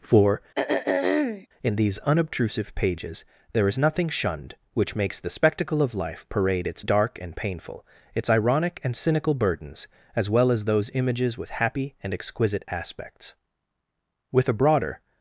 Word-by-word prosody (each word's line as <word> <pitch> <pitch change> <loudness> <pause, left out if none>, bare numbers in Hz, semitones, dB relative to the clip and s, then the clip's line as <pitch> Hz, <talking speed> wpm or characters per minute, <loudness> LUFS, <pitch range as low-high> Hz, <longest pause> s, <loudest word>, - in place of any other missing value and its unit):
For, 100 -3 +5 1.2
in 115 -5 0
these 105 -2 +3
unobtrusive 130 -9 0
pages, 90 -3 -2 0.3
there 105 -4 +3
is 100 - -2
nothing 155 +4 +2
shunned 75 - -3 0.2
which - - 0
makes 100 -3 -1
the 90 - -5
spectacle 155 - +2
of 130 -6 +1
life 80 -4 -6
parade 95 -3 0
its - - -2
dark 105 +2 +2
and 85 -3 -11
painful, 95 -6 -7 0.3
its - - +2
ironic 125 +10 +3
and 125 -2 -1
cynical 155 -2 +2
burdens, 85 - -2 0.3
as - - +1
well 120 +4 +5
as 110 -4 +1
those 105 0 +2
images 125 -2 0
with - - -8
happy 135 +4 -1
and 95 -1 -4
exquisite - - -1
aspects. - - -6 1.0
With 130 +1 +3
a - - +4
broader 145 +6 +3
115 Hz, 150 wpm, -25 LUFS, 100-135 Hz, 1.2 s, For